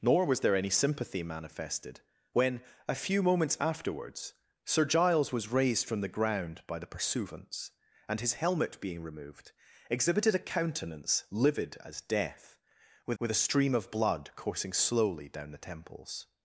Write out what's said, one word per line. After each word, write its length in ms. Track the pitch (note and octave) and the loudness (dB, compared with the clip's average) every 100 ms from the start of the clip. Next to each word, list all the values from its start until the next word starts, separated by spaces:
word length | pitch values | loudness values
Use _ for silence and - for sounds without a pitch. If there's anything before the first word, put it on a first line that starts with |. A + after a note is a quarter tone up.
Nor 240 | A#2 D#3+ | 4 4
was 140 | E3+ B2+ | 4 2
there 160 | A2 | 4
any 140 | G2 F#2+ | 2 2
sympathy 540 | - C#3+ D3 - F#2 | 2 2 0 -4 -4
manifested, 760 | E2+ D#2+ D#2+ - D#2 - - C2 _ _ _ | -4 -6 -8 -8 -6 -6 -8 -14 _ _ _
when 280 | A#2+ B2+ B2 - - - | 2 2 0 -10 -10 -6
a 80 | |
few 260 | C3+ - G3 | -4 0 2
moments 360 | F3+ F3+ D#3 - | 4 4 2 2
afterwards 760 | D#3+ D#3+ - D2 A#1+ - - _ _ _ | 0 0 -4 -4 -8 -10 -14 _ _ _
Sir 220 | - - | 0 2
Giles 480 | D#3 E3 F3+ E3 C3+ | 4 4 6 4 2
was 160 | B2 G#2+ | 0 2
raised 380 | B2+ C3 A2+ - | 4 4 2 0
from 140 | G#2+ | -2
the 60 | G2 | -2
ground 540 | G#2+ A2 G#2 E2+ D#2+ - | 0 0 0 -2 -8 -8
by 120 | E2 | -8
the 80 | E2 | -6
pursuivants, 840 | - - C3 G2 E2 - - - _ _ _ - | -6 -2 -2 -4 -8 -12 -12 -12 _ _ _ -6
and 140 | G#2+ | -2
his 140 | A#2+ | -2
helmet 440 | - E3 F3 B2 - | 0 0 2 0 -2
being 220 | G2 E2+ | -6 -6
removed, 500 | E2 D2+ D2 - - _ _ - - | -8 -10 -12 -14 -20 _ _ -20 -4
exhibited 460 | B2+ E3+ E3+ A3 | 0 2 4 2
a 40 | F3+ | 0
countenance 840 | - F3 E3+ D3+ E2+ D#2 - - - | -2 -2 0 -2 -8 -8 -2 -4 -2
livid 460 | G#2 C#3 C#3+ D#2+ - | 2 2 2 -4 -8
as 180 | - D2+ | -14 -14
death, 580 | - G#2 F#2 - - _ _ _ _ _ | -2 0 0 -6 -20 _ _ _ _ _
with 140 | - A#2 | -6 -2
with 140 | A2+ | 0
a 40 | |
stream 400 | A2 - C#3 C#3 | 0 2 2 4
of 160 | B2 - | 2 0
blood 400 | A2 G#2+ D#2+ D2 | 2 2 2 -6
coursing 380 | - - F2 F#2+ | -6 -6 -4 -4
slowly 560 | F#2 - A#2+ A2 D#2+ C#2+ | 0 2 2 2 0 -8
down 220 | D2+ D2 | -8 -8
the 60 | D2 | -10
temples. 680 | - E2 D#2 - - - - _ | -10 -12 -12 -16 -12 -14 -14 _